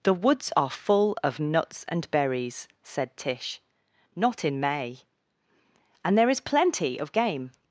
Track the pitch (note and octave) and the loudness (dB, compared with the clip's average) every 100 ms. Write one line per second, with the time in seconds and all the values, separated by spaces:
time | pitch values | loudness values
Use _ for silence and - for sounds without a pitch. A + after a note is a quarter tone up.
0 | - F#3 A3 C#4 - - C3+ - - G3+ | 2 2 2 2 0 0 0 -4 2 4
1 | G#3 - C#3+ B2+ D3+ D#3+ - - - E3+ | 4 0 -4 -2 0 0 -2 -12 -6 -6
2 | - D3+ C#3 B2+ B2 - - _ - - | -2 0 0 -2 -4 -8 -18 _ -10 -6
3 | B2+ - C#3 B2+ - - _ _ _ _ | -6 -6 -6 -6 -8 -12 _ _ _ _
4 | _ - A#3+ A3+ D#3 C#3 C#3 D3 B2 B2+ | _ -2 -2 0 -2 0 -2 -2 -6 -12
5 | _ _ _ _ _ _ _ _ _ _ | _ _ _ _ _ _ _ _ _ _
6 | E3 G#3 A#3+ C4+ - C#4+ F4+ - D3 B2 | 2 4 4 2 0 2 2 0 -4 -2
7 | D3 A3 A#3 C#3+ B2+ _ _ | -2 0 0 -4 -8 _ _